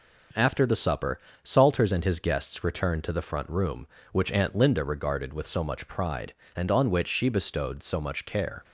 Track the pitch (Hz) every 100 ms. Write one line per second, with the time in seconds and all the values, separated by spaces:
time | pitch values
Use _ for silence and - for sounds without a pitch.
0 | _ _ _ - 127 - 127 110 - 73
1 | 67 65 - - - - 139 - 107 92
2 | 95 82 85 71 - - 87 - 92 80
3 | - 82 - 73 69 85 90 64 69 -
4 | - 92 92 101 95 98 135 113 71 73
5 | 73 71 67 76 - 92 76 65 - -
6 | 90 65 53 _ - - 90 107 135 90
7 | - - 127 107 - 80 67 67 - 87
8 | 71 69 - 104 87 - -